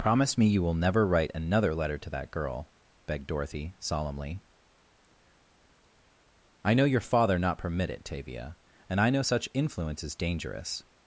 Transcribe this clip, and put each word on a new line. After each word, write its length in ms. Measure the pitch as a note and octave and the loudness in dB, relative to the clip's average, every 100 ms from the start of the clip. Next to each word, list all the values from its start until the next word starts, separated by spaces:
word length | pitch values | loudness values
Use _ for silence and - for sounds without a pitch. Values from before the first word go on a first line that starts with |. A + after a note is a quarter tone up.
"Promise 340 | G#2+ A#2+ C3+ | 4 2 2
me 120 | - G#2+ | 4 4
you 160 | G2+ | 4
will 100 | E2+ | 2
never 320 | E2 F2+ G#2 | 2 2 4
write 240 | G2+ F2 D#2+ | 4 4 2
another 400 | D#2+ E2 G#2 G2+ | -2 0 2 2
letter 240 | D#2+ D2+ D2 | 0 -2 -4
to 100 | - | -6
that 220 | C#2 - | -8 -6
girl," 380 | E2 C#2+ B1+ - _ _ _ | -4 -4 -6 -10 _ _ _
begged 220 | - D2+ C#2 | -6 -6 -4
Dorothy, 480 | D#2 C#2+ D2 D#2+ - | -4 -4 -6 -10 -10
solemnly. 640 | - D#2 D2+ C#2 C#2+ F#2 _ _ _ _ _ _ _ _ _ _ _ _ _ _ _ _ _ _ _ _ _ _ | -4 -2 -2 -4 -6 -8 _ _ _ _ _ _ _ _ _ _ _ _ _ _ _ _ _ _ _ _ _ _
"I 80 | G2+ | 2
know 120 | A#2+ | 4
your 160 | C#3 B2+ | 4 2
father 360 | - A#2+ A2+ F2+ | 2 4 4 4
not 220 | F2+ D#2+ | 2 0
permit 320 | F2 F2 F2 | -2 -2 -2
it 160 | G1+ - | -4 -8
Tavia, 500 | C#2+ C2 A#1+ C2 E2+ _ _ - | -8 -8 -10 -12 -14 _ _ -4
and 100 | F#2+ | 0
I 120 | A2+ | 2
know 120 | C3+ | 2
such 300 | C3 A#2+ - C3 | 0 -2 -2 -4
influence 480 | D3+ - D#2 D2+ | -2 -4 -6 -4
is 100 | D2+ | -8
dangerous." 720 | - E2+ E2 C2+ G1+ - - - _ | -4 -2 -2 -6 -8 -10 -12 -14 _